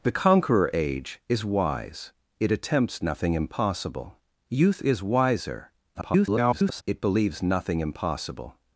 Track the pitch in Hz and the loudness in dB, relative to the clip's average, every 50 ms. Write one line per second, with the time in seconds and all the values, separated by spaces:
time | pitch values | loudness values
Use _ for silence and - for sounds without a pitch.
0 | _ 123 113 - - 190 190 190 175 - 120 101 87 - - 82 78 71 67 67 | _ 0 -2 2 4 6 6 6 6 4 4 4 4 4 2 0 0 0 -2 -4
1 | 67 - - _ _ - 120 107 110 104 101 98 92 78 69 60 53 50 - - | -6 -10 -16 _ _ -2 -2 -2 0 0 0 2 2 0 -2 -4 -8 -10 -14 -16
2 | - - _ _ _ _ _ _ 110 98 110 - - - 156 139 123 - - - | -18 -18 _ _ _ _ _ _ 0 0 0 -2 -2 -2 0 0 0 0 -2 -4
3 | 92 82 76 - - 87 82 80 78 76 - - 110 101 90 - - - 64 65 | -4 -4 -2 -2 0 0 0 0 -2 -4 -2 -2 -2 -2 -2 -4 -6 -8 -8 -8
4 | 60 - - _ _ _ _ _ _ _ 120 131 165 202 196 - - 139 127 92 | -12 -12 -16 _ _ _ _ _ _ _ 0 2 2 2 2 0 0 -2 -2 0
5 | 98 98 117 127 131 131 123 78 - - 62 55 - - _ _ _ _ _ - | -2 -2 0 2 2 2 0 -2 -4 -8 -10 -10 -12 -20 _ _ _ _ _ -12
6 | 85 - - 190 208 95 101 113 120 120 117 - 143 95 - - - - 98 - | -4 2 2 2 4 4 2 2 2 2 2 2 0 -2 -2 -6 -6 -6 -4 -2
7 | - 104 95 110 107 101 85 - 95 90 95 92 - - 87 82 80 78 76 - | 0 0 2 2 2 0 -2 -2 0 0 0 0 0 -2 -2 0 -2 -2 -4 -4
8 | - 85 76 - - - 64 - 60 64 - _ _ _ _ | -4 -4 -2 -4 -6 -10 -10 -10 -12 -14 -16 _ _ _ _